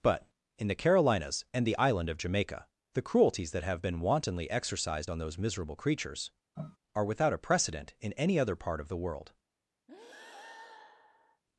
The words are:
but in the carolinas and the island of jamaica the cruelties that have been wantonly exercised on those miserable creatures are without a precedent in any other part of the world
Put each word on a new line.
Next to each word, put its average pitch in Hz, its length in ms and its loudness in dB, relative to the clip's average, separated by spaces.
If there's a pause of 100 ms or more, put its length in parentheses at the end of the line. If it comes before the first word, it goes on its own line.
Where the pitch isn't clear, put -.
but 104 240 2 (300)
in 107 100 -2
the 98 80 0
carolinas 123 760 4
and 123 120 2
the 113 120 2
island 104 320 2
of 78 80 -4
jamaica 92 500 -2 (260)
the 127 80 0
cruelties 127 500 4
that 87 120 -4
have 87 200 -2
been 87 200 -2
wantonly 90 480 0
exercised 87 640 -4
on 82 80 -4
those 82 220 -6
miserable 95 360 -4
creatures - 560 -4 (640)
are 107 100 2
without 110 300 2
a 82 40 -4
precedent - 640 0
in 107 140 -4
any 170 260 2
other 107 160 2
part 80 240 -4
of 76 80 -10
the 92 80 -4
world 85 380 -6 (2250)